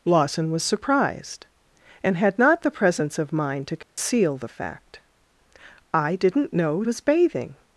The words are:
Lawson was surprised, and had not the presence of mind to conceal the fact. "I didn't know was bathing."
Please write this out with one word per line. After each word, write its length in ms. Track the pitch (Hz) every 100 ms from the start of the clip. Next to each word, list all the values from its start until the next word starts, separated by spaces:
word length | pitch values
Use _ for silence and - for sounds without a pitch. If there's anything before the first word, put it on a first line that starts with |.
Lawson 460 | 175 170 147 - 160
was 120 | 160
surprised, 800 | - - - 277 185 - - - - _ _ _ _ -
and 140 | 185 175
had 220 | 202 196
not 220 | 262 339
the 100 | 302
presence 480 | - 180 175 151 -
of 120 | 147
mind 360 | 156 143 139 135
to 80 | 160
conceal 600 | - - - 240 170 135
the 100 |
fact. 560 | 113 - 85 - _ - _ _ _ _ _ _ - - _
"I 220 | 160 151
didn't 380 | 185 185 277 285
know 300 | 170 160 160
was 200 | 226 233
bathing." 540 | - 320 349 131 117 135 _